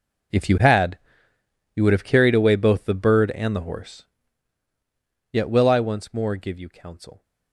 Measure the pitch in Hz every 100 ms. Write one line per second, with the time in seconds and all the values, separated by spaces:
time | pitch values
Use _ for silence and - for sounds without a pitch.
0 | _ _ _ 101 - 90 135 113 87 -
1 | _ _ _ _ _ _ _ - 104 101
2 | - 131 127 117 107 104 110 101 - 98
3 | 110 110 107 - 110 98 82 - - -
4 | _ _ _ _ _ _ _ _ _ _
5 | _ _ _ 113 95 117 127 123 113 104
6 | - 117 110 98 98 87 87 _ 87 87
7 | - - _ _ _